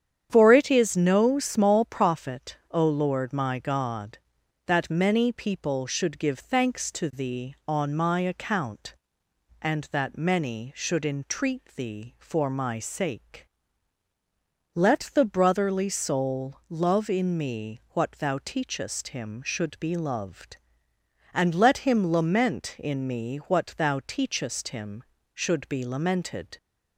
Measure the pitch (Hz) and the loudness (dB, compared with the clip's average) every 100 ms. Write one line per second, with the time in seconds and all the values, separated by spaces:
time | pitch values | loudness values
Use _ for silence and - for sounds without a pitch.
0 | _ _ _ 233 220 254 - 262 220 180 | _ _ _ 8 10 8 8 2 4 2
1 | 175 196 233 277 - - 202 208 233 - | 4 6 4 0 -2 2 4 4 2 2
2 | 190 165 - 127 - - _ 170 160 147 | 2 2 -6 -10 -12 -20 _ 0 2 2
3 | 147 135 127 143 131 127 143 139 127 110 | 0 0 -2 -2 -2 -2 -2 -2 -2 -6
4 | 104 - _ _ _ _ - 175 - 165 | -10 -16 _ _ _ _ 0 0 2 0
5 | 196 220 240 - 214 190 151 135 127 - | 2 4 2 0 -6 -4 -2 -4 -4 -2
6 | 180 143 151 131 - 262 254 - - - | -2 0 -2 -2 -2 0 0 -2 -10 -6
7 | 160 131 131 123 127 - - 151 143 151 | -6 -4 -6 -6 -10 -12 -4 -2 -2 0
8 | 170 175 180 180 - 202 123 104 - - | 0 0 -2 -6 -4 -2 -2 -8 -16 -20
9 | _ _ _ _ _ _ 156 156 - 147 | _ _ _ _ _ _ -4 -4 -2 -4
10 | 135 - 165 185 139 110 123 - - 170 | -4 -2 0 0 0 -6 -10 -10 -4 -2
11 | 151 143 139 - 269 254 _ - 120 104 | -2 -4 -6 -4 -4 -4 _ -8 -8 -8
12 | 120 _ - 165 143 135 127 113 - - | -14 _ -4 0 0 0 -2 -4 -8 -4
13 | 180 107 _ - _ _ _ _ _ _ | -4 -4 _ -20 _ _ _ _ _ _
14 | _ _ _ _ _ _ _ 170 196 294 | _ _ _ _ _ _ _ 2 4 2
15 | - - 226 185 185 185 196 190 196 - | 2 2 2 4 2 4 0 0 -2 -4
16 | - 135 135 131 131 - _ 160 175 196 | -2 -2 0 -4 -8 -12 _ 0 2 2
17 | 214 185 185 170 139 113 110 110 _ - | 2 0 0 0 -2 -4 -8 -12 _ -2
18 | 151 - 147 135 - 262 262 - - - | -2 -2 -4 -4 -4 -8 -6 -8 -6 -8
19 | - 131 110 110 135 - 165 - 160 175 | -10 -10 -10 -8 -8 -4 -4 -4 -4 -4
20 | 156 120 98 87 - - _ _ _ _ | -2 -4 -6 -14 -20 -20 _ _ _ _
21 | _ _ _ - 175 170 233 269 277 233 | _ _ _ 0 0 6 4 6 2 2
22 | 180 165 165 202 247 123 - - 147 139 | 2 2 2 2 2 -2 -10 -8 -4 -4
23 | 131 123 117 139 - 180 - - 151 139 | -2 -4 -6 -8 0 0 0 -2 0 0
24 | - - 262 - 127 - - 120 104 104 | -4 -4 -4 -4 -6 -8 -8 -8 -8 -12
25 | - _ _ - - 160 - 135 123 131 | -16 _ _ -8 -2 -2 -2 -6 -4 -2
26 | 175 185 - 101 - - _ _ _ | 0 0 -2 -10 -10 -18 _ _ _